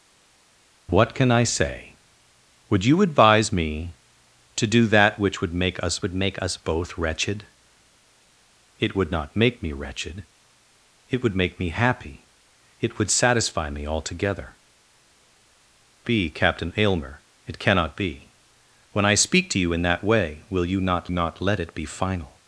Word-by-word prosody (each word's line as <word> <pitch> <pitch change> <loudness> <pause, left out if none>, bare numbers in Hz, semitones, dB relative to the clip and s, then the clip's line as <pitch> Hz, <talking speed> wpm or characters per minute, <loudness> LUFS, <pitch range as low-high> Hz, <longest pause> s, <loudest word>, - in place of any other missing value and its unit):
"What - - +4
can 130 -2 +3
I 120 0 +5
say? 65 - -2 0.7
Would 100 -2 +1
you 155 - +5
advise 110 - +6
me 80 -1 -4 0.6
to - - +1
do 115 +1 +4
that 105 0 +5
which 100 -1 -1
would 85 - -4
make 90 0 -2
us - - -1
would 90 - -5
make 95 0 -2
us 90 0 -3
both 85 +2 -5
wretched?" 85 +6 -3 1.4
"It - - -1
would 95 -1 -1
not 75 +1 -5
make 120 +2 +2
me 80 - -5
wretched. 70 -1 -9 0.9
It 130 -1 -2
would 115 -5 0
make 90 -1 -1
me 90 -2 -3
happy. 85 - -2 0.6
It - - -3
would - - -1
satisfy 115 -10 +3
me 75 0 -10
altogether." 85 +4 -5 1.5
"Be, 105 -10 +1
Captain 85 +4 0
Aylmer. 85 -10 -1 0.2
It - - -13
cannot - - +2
be. - - -7 0.6
When 100 - +1
I 105 - +6
speak 180 - +4
to - - +1
you 85 -2 0
in 85 +1 -2
that 85 0 0
way, 95 -8 0
will 90 -2 -1
you 95 +2 -2
not 90 -2 -2
not 85 -1 -3
let 100 +2 0
it 85 0 -8
be 80 - -8
final?" 90 -2 -6
95 Hz, 155 wpm, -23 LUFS, 85-105 Hz, 1.5 s, advise